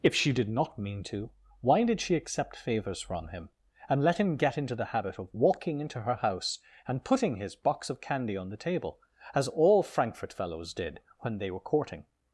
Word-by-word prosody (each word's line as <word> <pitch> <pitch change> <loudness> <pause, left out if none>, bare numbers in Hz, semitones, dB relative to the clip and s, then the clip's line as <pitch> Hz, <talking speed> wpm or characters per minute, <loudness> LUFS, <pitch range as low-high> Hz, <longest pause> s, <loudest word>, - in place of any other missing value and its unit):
If - - +6
she 145 - +6
did 125 -4 +1
not 150 +3 -1
mean 100 -1 -6
to, 105 +4 -6 0.3
why 225 - +6
did 230 -5 +3
she 175 - +3
accept 145 -1 -3
favours 110 -6 -2
from 85 -3 -6
him 80 - -11 0.4
and 140 +1 +3
let 170 +1 +5
him 195 -6 +3
get 145 +1 +2
into 135 -4 -2
the 115 -1 -2
habit 95 -2 -3
of 95 -1 -8
walking 150 - +3
into 145 -4 -6
her 125 +3 0
house 95 -5 -1 0.3
and 125 +1 -3
putting 250 - +3
his 100 -3 -7
box - - 0
of - - -6
candy 125 -8 -2
on 95 -1 -6
the 105 - -9
table, 170 - -3 0.4
as 140 -2 +3
all 175 +8 +7
Frankfort - - -2
fellows 85 +1 -6
did - - -6 0.2
when 110 -4 -4
they 100 -2 -4
were 95 - -7
courting? 150 +6 -1
125 Hz, 210 wpm, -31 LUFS, 100-155 Hz, 0.4 s, all